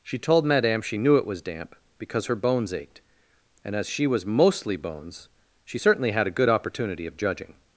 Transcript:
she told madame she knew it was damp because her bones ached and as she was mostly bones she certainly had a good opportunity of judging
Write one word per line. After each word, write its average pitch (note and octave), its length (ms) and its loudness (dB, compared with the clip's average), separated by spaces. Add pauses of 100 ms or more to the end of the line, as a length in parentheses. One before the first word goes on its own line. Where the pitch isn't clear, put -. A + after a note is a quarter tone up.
she - 140 -8
told D#3 280 4
madame A#2 360 2
she - 160 -6
knew C#3 200 6
it C3 100 2
was G2 160 -6
damp E2 340 -10 (220)
because A2 280 -4
her - 100 -2
bones A#2+ 360 -2
ached D2+ 300 -10 (600)
and G2+ 120 -6
as G2+ 120 -4
she D3 180 -2
was A#2 180 0
mostly E3+ 520 2
bones D#2+ 520 -12 (360)
she - 140 -10
certainly C3 360 2
had G#2 140 2
a F2+ 100 -4
good B2+ 120 4
opportunity G2+ 600 -2
of C#2+ 80 -12
judging F2+ 400 -6 (200)